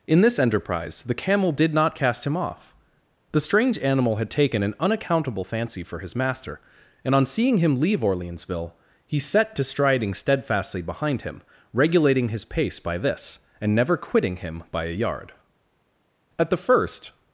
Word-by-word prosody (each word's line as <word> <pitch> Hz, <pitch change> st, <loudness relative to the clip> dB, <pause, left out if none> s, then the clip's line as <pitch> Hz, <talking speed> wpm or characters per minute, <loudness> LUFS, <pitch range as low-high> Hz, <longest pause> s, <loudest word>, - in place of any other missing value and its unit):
In 160 Hz, +3 st, +6 dB
this 235 Hz, +3 st, +5 dB
enterprise 90 Hz, -, -1 dB
the 120 Hz, -, -3 dB
camel 190 Hz, +3 st, +2 dB
did 155 Hz, +2 st, +2 dB
not 155 Hz, +1 st, +3 dB
cast 125 Hz, -6 st, 0 dB
him 145 Hz, +2 st, -1 dB
off. 180 Hz, 0 st, -6 dB, 0.6 s
The 155 Hz, -, +3 dB
strange 215 Hz, -, +3 dB
animal 130 Hz, -5 st, +1 dB
had 110 Hz, -1 st, -3 dB
taken 135 Hz, -8 st, +2 dB
an 100 Hz, +1 st, -1 dB
unaccountable 165 Hz, -, -1 dB
fancy 110 Hz, -2 st, -5 dB
for -, -, -10 dB
his -, -, -10 dB
master, 130 Hz, +1 st, -3 dB, 0.4 s
and 130 Hz, -, +1 dB
on 135 Hz, -1 st, +5 dB
seeing 230 Hz, -, +3 dB
him 160 Hz, -6 st, +3 dB
leave 185 Hz, +8 st, +1 dB
Orleansville, 85 Hz, -2 st, -3 dB, 0.3 s
he 150 Hz, -, -2 dB
set 215 Hz, +10 st, +3 dB
to 135 Hz, -, +1 dB
striding 130 Hz, -6 st, +2 dB
steadfastly 100 Hz, -8 st, -1 dB
behind 140 Hz, -, -3 dB
him, -, -, -10 dB, 0.3 s
regulating 135 Hz, -3 st, +4 dB
his 110 Hz, -3 st, -4 dB
pace -, -, -2 dB
by -, -, -4 dB
this, -, -, -2 dB, 0.2 s
and 105 Hz, 0 st, +1 dB
never 125 Hz, +9 st, +3 dB
quitting 165 Hz, -, -1 dB
him 85 Hz, -1 st, -10 dB
by 85 Hz, 0 st, -3 dB
a 85 Hz, 0 st, -6 dB
yard. -, -, -4 dB, 1.0 s
At 165 Hz, 0 st, +1 dB
the 185 Hz, -, +3 dB
first 250 Hz, +9 st, +1 dB
135 Hz, 170 wpm, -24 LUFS, 105-165 Hz, 1.0 s, In